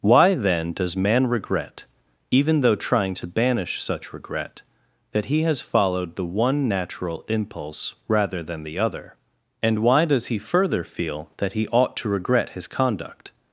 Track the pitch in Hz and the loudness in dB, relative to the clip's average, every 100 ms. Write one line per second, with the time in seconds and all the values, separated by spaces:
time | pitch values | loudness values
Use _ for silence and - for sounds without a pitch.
0 | 104 127 180 170 98 85 82 82 90 92 | 6 6 6 4 2 2 -2 -2 -2 0
1 | 98 120 127 117 - 90 71 - - _ | 2 2 2 -2 -2 -4 -4 -16 -20 _
2 | _ _ _ 127 143 156 123 104 - 120 | _ _ _ 0 2 2 4 2 2 0
3 | 98 90 90 113 123 120 87 - - 82 | 0 -4 -4 0 0 0 -4 -8 -6 -6
4 | - - - 80 76 - _ _ _ _ | -6 -14 -8 -8 -8 -14 _ _ _ _
5 | _ 107 101 156 165 143 - 113 98 92 | _ -4 0 0 0 -2 0 2 2 0
6 | 90 85 90 95 123 147 131 98 90 - | -4 -4 -4 0 0 2 0 0 -2 -6
7 | 90 82 - 110 107 85 76 - - - | -6 -6 -2 -2 -2 -6 -10 -8 -10 -12
8 | - 107 98 90 80 80 78 82 110 82 | 0 0 0 -4 -6 -8 -6 -2 -2 -4
9 | - - _ _ _ _ 113 110 113 135 | -12 -20 _ _ _ _ 0 2 4 4
10 | 165 135 - 110 - 180 190 104 80 - | 4 0 0 -6 0 0 2 -2 -4 -6
11 | 82 76 - - 98 110 107 120 127 - | -4 -6 -10 -4 -4 -2 2 2 2 -2
12 | 107 101 92 123 78 92 - - 131 101 | -2 -2 2 0 0 -8 -8 -2 -2 -2
13 | - - - _ _ | -8 -14 -20 _ _